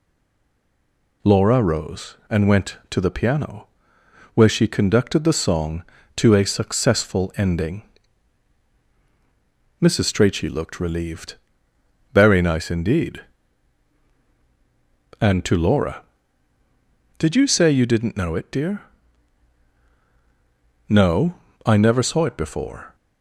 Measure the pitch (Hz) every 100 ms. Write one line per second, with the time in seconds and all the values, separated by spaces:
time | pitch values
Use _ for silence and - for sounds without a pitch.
0 | _ _ _ _ _ _ _ _ _ _
1 | _ _ 104 98 98 127 98 78 78 90
2 | - - _ 107 101 101 - - _ -
3 | 90 - 110 147 - - - _ _ _
4 | _ _ - - 110 - 110 - 101 110
5 | - 160 160 151 - 82 78 80 - _
6 | _ - 120 101 98 - 107 - 123 110
7 | - 98 92 - 98 87 80 98 _ _
8 | _ _ _ _ _ _ _ _ _ _
9 | _ _ _ _ _ _ _ _ 170 -
10 | 98 - 104 - 78 69 80 - 87 82
11 | 82 82 - - _ _ _ _ _ _
12 | _ 101 107 95 87 80 - 85 85 156
13 | 123 - - _ _ _ _ _ _ _
14 | _ _ _ _ _ _ _ _ _ _
15 | _ - 107 92 - 95 85 139 62 -
16 | _ _ _ _ _ _ _ _ _ _
17 | _ _ 160 247 277 - 165 139 120 113
18 | 113 101 87 82 - 131 160 208 - _
19 | _ _ _ _ _ _ _ _ _ _
20 | _ _ _ _ _ _ _ _ _ 107
21 | 92 85 170 - _ _ - 107 110 123
22 | 123 156 165 - 78 - 60 - - _
23 | _ _